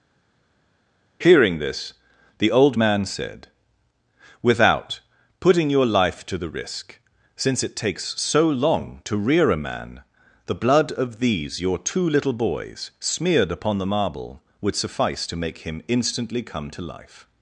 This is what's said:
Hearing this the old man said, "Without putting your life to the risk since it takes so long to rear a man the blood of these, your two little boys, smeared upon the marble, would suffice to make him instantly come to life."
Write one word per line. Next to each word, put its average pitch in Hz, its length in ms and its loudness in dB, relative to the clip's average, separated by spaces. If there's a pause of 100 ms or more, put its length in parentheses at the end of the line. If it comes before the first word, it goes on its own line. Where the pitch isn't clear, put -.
(1200)
Hearing 117 380 8
this - 340 -6 (460)
the 107 100 4
old 127 300 4
man 104 260 2
said, 58 440 -10 (920)
"Without 104 600 2 (400)
putting 170 280 4
your 139 140 2
life 95 440 2
to 92 100 -6
the 82 100 -6
risk - 500 -12 (380)
since 131 260 -2
it - 140 -8
takes - 420 -4
so 160 300 0
long 120 560 -2
to 104 140 -4
rear 135 320 2
a 85 80 2
man 62 420 -10 (460)
the 107 80 -4
blood 135 380 2
of 120 260 -6
these, 92 420 -2
your 90 160 0
two 180 320 -2
little 139 260 0
boys, 69 680 -6
smeared 151 500 0
upon 101 280 -2
the 95 140 -2
marble, 71 520 -4 (160)
would 101 160 -2
suffice 101 500 -4
to 87 100 -10
make 82 220 -6
him 80 300 -10
instantly 120 560 -2
come 73 260 -10
to 92 120 -12
life." - 440 -14 (160)